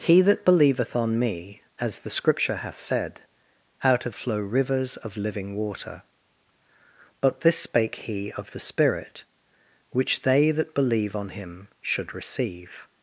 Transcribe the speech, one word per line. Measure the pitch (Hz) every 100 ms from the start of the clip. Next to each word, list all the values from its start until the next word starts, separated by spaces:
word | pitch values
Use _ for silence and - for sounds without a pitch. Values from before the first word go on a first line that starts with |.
He | - 175
that | 185 202
believeth | - 180 147 127 120
on | 123 113 113
Me, | 120 87 92 104 _ -
as | 117 -
the | 110
Scripture | - - 143 -
hath | 98 98 -
said, | - 127 85 - _ _ _ _ _ _
out | 135 123 120
of |
flow | - 123 107
rivers | 101 120 131 135 131 -
of | 107 104
living | 104 101 98
water. | 101 107 98 95 87 _ _ _ _ _ _ _ _ _ _ - _
(But | 135 -
this | 165 165
spake | - 120 113
He | - - 101 101
of | - 101
the | -
Spirit, | - - 147 87 - - - _ _ _ _ _ _
which | 127 127 -
they | 131 135 156
that | 151 -
believe | - 131 113 104
on | 104 98
Him | 104 90 87 98 _
should | - - 87
receive.)" | 95 - - 120 87 90 - - _